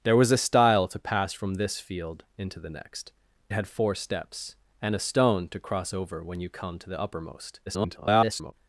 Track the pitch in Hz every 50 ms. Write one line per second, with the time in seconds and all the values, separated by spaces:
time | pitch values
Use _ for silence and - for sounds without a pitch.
0 | _ 113 113 123 131 113 131 120 - - - 127 120 117 110 101 92 92 - 104
1 | _ - 110 101 98 95 - - 107 98 95 92 104 101 - - - - 95 87
2 | 85 80 82 80 _ _ _ - 98 92 - 87 80 80 78 - - - - -
3 | - - _ _ _ _ _ _ _ _ 101 107 98 - - - 110 104 95 -
4 | - - 101 85 80 _ - - - - - _ _ _ _ _ - 107 104 98
5 | - - - 135 127 123 107 90 87 80 - 98 - - 101 95 92 - - 95
6 | 95 85 87 80 85 85 90 87 90 87 - - - 90 87 85 - 90 92 73
7 | 101 104 - 82 80 78 - - - - - _ _ - - - 104 - - -
8 | - - 104 - - 220 - - 78 - _ _ _